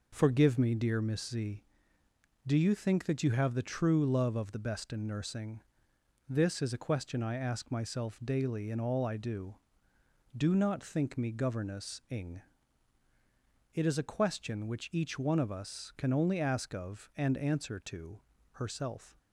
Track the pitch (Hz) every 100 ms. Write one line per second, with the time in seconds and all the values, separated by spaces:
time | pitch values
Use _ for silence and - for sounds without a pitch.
0 | _ - 151 127 147 123 120 113 113 113
1 | 110 107 - 120 107 101 _ _ _ _
2 | _ _ _ _ 131 147 175 208 196 185
3 | - 151 151 120 135 120 - - 170 160
4 | 143 127 123 113 104 110 113 104 - 110
5 | 107 104 101 117 107 113 _ _ _ _
6 | _ _ - 135 175 - 131 120 - 143
7 | - 123 113 123 131 120 - 120 113 127
8 | 113 - 120 135 131 110 104 113 117 127
9 | 120 110 117 107 92 101 _ _ _ _
10 | _ _ _ 120 151 190 202 196 - 160
11 | 135 - 117 113 131 117 101 98 - -
12 | _ 120 87 85 - _ _ _ _ _
13 | _ _ _ _ _ _ _ - 160 147
14 | 139 - 208 - - 107 107 117 - 170
15 | 160 - 135 160 117 95 101 - - -
16 | 131 135 170 190 143 131 - 101 90 104
17 | - - 139 131 143 147 - 101 - 90
18 | 80 104 _ _ _ - 120 - 135 110
19 | - _ _